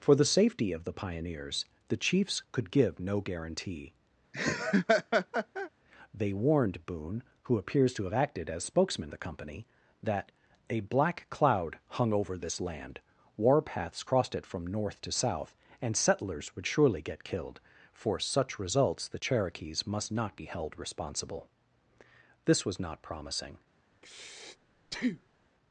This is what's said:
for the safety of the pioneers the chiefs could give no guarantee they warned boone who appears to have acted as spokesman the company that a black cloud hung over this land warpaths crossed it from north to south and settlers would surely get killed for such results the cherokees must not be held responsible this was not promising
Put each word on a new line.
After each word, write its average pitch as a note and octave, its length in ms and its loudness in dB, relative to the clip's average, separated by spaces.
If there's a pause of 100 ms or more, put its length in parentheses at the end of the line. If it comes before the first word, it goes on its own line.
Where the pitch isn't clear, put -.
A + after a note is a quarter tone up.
for C#3+ 140 10
the C#3+ 100 6
safety F#3 460 4
of E2 120 -4
the F2 100 -6
pioneers E2 720 -6 (240)
the A2 140 0
chiefs - 380 2 (100)
could G#2+ 200 -2
give A2+ 280 4
no G2 220 0
guarantee E2 720 -6 (2250)
they G2+ 180 -2
warned G#2+ 540 2
boone F2 380 -6 (220)
who A#2+ 120 4
appears B2+ 380 2
to G#2+ 80 -4
have F#2 100 -4
acted A2+ 340 -2
as E2 160 -6
spokesman B2 480 0
the - 80 -12
company D2+ 480 -10 (380)
that G2+ 300 -2 (360)
a A2+ 120 -2
black C#3 500 0
cloud G2+ 480 2 (180)
hung A2+ 160 4
over F#2+ 240 0
this E2+ 240 -6
land D2 400 -6 (380)
warpaths A2+ 680 2
crossed - 320 2
it E2+ 140 -6
from F2 180 -6
north G2+ 360 -4
to F2+ 100 -8
south F2 420 -2 (260)
and A2+ 160 -2
settlers F#2+ 600 0
would F#2 100 -8
surely A2+ 360 4
get D#2+ 200 -8
killed C#2 380 -6 (320)
for F#2+ 260 -2
such - 400 -2
results G2 500 0
the - 120 -10
cherokees F2 680 -2
must G#2 240 -4
not G#2+ 260 -4
be D#2 100 -12
held D#2+ 300 -6
responsible - 720 -8 (960)
this - 200 6
was G2 140 -4
not E2 240 -6
promising D2 560 -10 (2000)